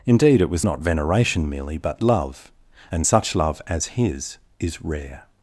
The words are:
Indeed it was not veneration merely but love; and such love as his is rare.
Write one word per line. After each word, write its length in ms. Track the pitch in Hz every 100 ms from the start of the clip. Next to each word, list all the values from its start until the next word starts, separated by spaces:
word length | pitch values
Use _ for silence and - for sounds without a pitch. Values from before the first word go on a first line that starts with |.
Indeed 360 | - 120 147 123
it 80 | 87
was 160 | 85
not 160 | 101 69
veneration 680 | 85 80 76 101 123 90 76
merely 280 | 71 69 76
but 240 | 80 -
love; 500 | 113 110 69 65 - _ _ - -
and 160 | 87
such 300 | 78 110 -
love 260 | 95 78 76 -
as 200 | 82 -
his 520 | - 117 69 - - _ _
is 240 | 87 -
rare. 420 | 82 76 69 69 - _